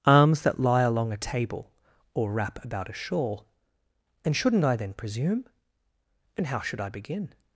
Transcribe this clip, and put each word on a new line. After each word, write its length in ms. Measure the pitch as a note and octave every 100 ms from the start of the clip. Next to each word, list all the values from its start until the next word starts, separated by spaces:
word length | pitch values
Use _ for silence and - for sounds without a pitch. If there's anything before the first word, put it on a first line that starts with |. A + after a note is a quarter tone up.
Arms 360 | - C#3+ D3 D#3
that 180 | - -
lie 220 | B2+ B2
along 300 | B2 A#2 A2+
a 60 | G#2+
table, 540 | - B2+ A#2 G2 - _ _ _ _
or 180 | - G#2+
wrap 320 | A2 G2+ -
about 240 | A#2+ G#2+ F#2+
a 40 |
shawl. 520 | - - F3+ A#2+ G#2 _ _ _ _ _ _ _ _
And 100 | D#3+
shouldn't 280 | D3 B3+ A3+
I 120 | C#3+
then 180 | A#2 G2+
presume? 520 | - G#2+ A2 D#3 A3+ - _ _ _ _ _ _ _ _
And 120 | - D3+
how 120 | B2
should 220 | - A2+
I 80 | G2
begin? 440 | G#2 G2+ F#3+ F#3 _ _